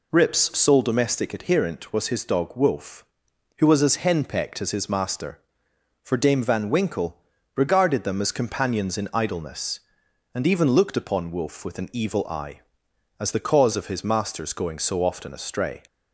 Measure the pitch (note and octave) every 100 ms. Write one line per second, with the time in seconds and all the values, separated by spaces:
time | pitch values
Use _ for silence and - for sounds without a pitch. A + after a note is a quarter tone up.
0 | _ E3 D#3 - - - - C#3 A#2+ A#2
1 | A#2 - G2 G2+ - F3 F2+ D#2+ - A2
2 | - A#2+ - F#2 E2+ A#2+ C3+ D2+ - -
3 | _ _ _ _ _ _ D#3 D3+ C#3+ -
4 | F3+ E3 C3+ F#2+ D#2 - G2 G#2 - G2
5 | F#2+ - D2+ - _ _ _ _ _ _
6 | - B2 C#3+ C#3 A#2+ A2+ G#2 D#3 G3 -
7 | E2+ - _ _ _ - C#3 F#3+ F#3 C3+
8 | G2 F#2+ G2+ - A#2+ - B2+ A2+ F#2+ F#2+
9 | G2+ A2 A2 F2+ D2 - - - _ _
10 | _ _ _ B2 D3 F#3+ D3+ C3 G3 -
11 | - G2 E2+ F2 D#2 - F2+ F2+ F#2 B2
12 | G#2+ G#2 - D#2 C#2+ C#2+ _ _ _ _
13 | _ _ G#2 A2 - D3+ B2 G#2 - F#2
14 | G#2 A2 G#2 - D#2 - F2 D#2+ - F#2
15 | F2+ - - C#2 - - E2+ A#1+ _ _
16 | _